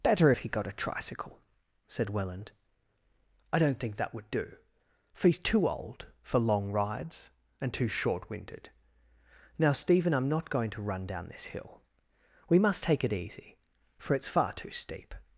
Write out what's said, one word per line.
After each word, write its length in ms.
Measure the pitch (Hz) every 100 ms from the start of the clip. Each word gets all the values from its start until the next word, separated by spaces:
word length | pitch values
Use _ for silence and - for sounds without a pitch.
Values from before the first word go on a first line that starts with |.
"Better 280 | - 202 156
if 100 | 123
he 100 | -
got 180 | 107 95
a 60 |
tricycle," 640 | - - - - - - - _ _ _ _ _
said 220 | - 101
Welland. 420 | 101 95 90 104 _ _ _ _ _ _ _ _ _ _
"I 60 | 165
don't 200 | 156 135
think 180 | 117 101
that 180 | 107
would 160 | 113 104
do, 260 | 113 85 - _ _ _ _ _
for 140 | - 185
he's 120 | -
too 280 | - 220 143
old 400 | 76 98 - - _
for 180 | - 127
long 320 | 117 104 101
rides, 600 | 104 104 113 165 - - _ _ _
and 120 | 127
too 160 | - 117
short 400 | - 120 90 -
winded. 420 | 95 92 - - _ _ _ _ _ _ - - -
Now, 160 | 156
Stephen, 400 | 139 - 180 170
I'm 160 | 143 135
not 200 | 156 -
going 220 | 123 113
to 100 | 107
run 240 | 104 92
down 220 | 92 92 87
this 200 | - -
hill. 340 | - - - _ _ _ _ _ _ -
We 100 | 175
must 240 | 208 185
take 200 | - 147
it 100 | 120
easy, 460 | 98 90 - - _ _ _ _ _
for 180 | -
it's 140 | 135 -
far 240 | 175 113
too 180 | - -
steep." 440 | - - - - - _